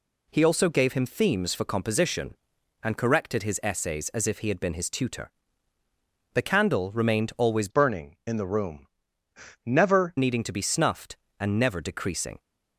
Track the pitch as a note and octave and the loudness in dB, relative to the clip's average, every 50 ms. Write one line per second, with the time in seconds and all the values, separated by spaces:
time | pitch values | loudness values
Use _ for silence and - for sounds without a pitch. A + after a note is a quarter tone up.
0 | _ _ _ _ _ _ - D3+ D#3 D#3+ E3 - G3 F3 - C#3+ C3 C3 - C3+ | _ _ _ _ _ _ 2 4 4 4 4 4 2 4 4 4 2 2 2 0
1 | B2+ - - - A3 G3 A#2+ F#2 F2+ F2 - - G#2+ - - G2 F2+ A2+ G#2+ C#3 | -2 -2 0 0 2 2 2 0 -2 -4 -4 -4 -4 -2 -2 -2 -2 0 0 0
2 | F3 - - E2+ C#2+ B1+ - _ _ _ _ _ _ _ _ _ - A2+ G#2+ - | 0 0 -2 -6 -6 -8 -12 _ _ _ _ _ _ _ _ _ -4 -4 -2 0
3 | - A#2+ C#3 D#3+ - - - A2+ F#2+ G#2+ G2 - - G#2 F#2+ - - F2+ D#2 D2+ | 2 2 2 2 0 -2 -4 -4 -2 -2 -4 -2 -2 -4 -4 -2 -4 -4 -4 -4
4 | D2+ - - A#2 G2+ A2 G2+ - - G#2+ G2 F2+ - F2+ D#2 F2 F2+ - - - | -6 -4 -4 -2 -2 -2 -2 -2 -4 -4 -2 -2 -2 -4 -2 -2 -4 -4 -4 -4
5 | C3 A2+ - - B1 - _ _ _ _ _ _ _ _ _ _ _ _ _ _ | -4 -4 -6 -10 -14 -14 _ _ _ _ _ _ _ _ _ _ _ _ _ _
6 | _ _ _ _ _ _ _ B2 - - F#3+ G3 G#3+ G#3 D3 G2+ F#2 F#2+ G#2 A#2 | _ _ _ _ _ _ _ -4 0 2 2 2 4 2 2 0 -2 -2 0 0
7 | A2+ A2+ A2 G#2+ A2 A2 - - B2 A#2 A2 A2 G#2 F#2+ _ C#3+ C#3+ C3 G#2+ E2+ | 2 2 2 2 0 -2 -2 0 0 2 2 0 -2 0 _ 2 2 2 0 -4
8 | D2 D2 - _ _ A#2 A2+ A2 G2+ F2+ G2+ G#2+ G2+ F2 D#2 C#2+ C#2 _ _ _ | -8 -12 -18 _ _ -4 -4 -2 -2 0 0 0 -2 -2 -6 -10 -18 _ _ _
9 | _ _ _ _ _ _ _ - - - - _ _ A2+ B2 D#3 F#3+ F#3 G3 F#3+ | _ _ _ _ _ _ _ -20 -20 -20 -20 _ _ 0 4 4 4 6 4 2
10 | F#3 E3+ _ - C3 B2+ A#2+ A#2 G#2+ - F#2 G2+ F#2+ - - - D#3+ B2 G2+ - | 2 0 _ 0 0 0 0 -2 -4 -4 -4 -4 -4 -2 0 2 2 0 0 -4
11 | - _ - _ _ _ _ _ G2+ G#2 G2+ A2 B2 C3 F#2+ E2+ C#2+ F#2+ - - | -12 _ -20 _ _ _ _ _ -2 0 2 2 2 0 0 -2 -6 -6 -8 -4
12 | - G#2 D#2+ - - A1+ - - _ _ _ _ _ _ _ | -6 -4 -4 -4 -6 -8 -10 -14 _ _ _ _ _ _ _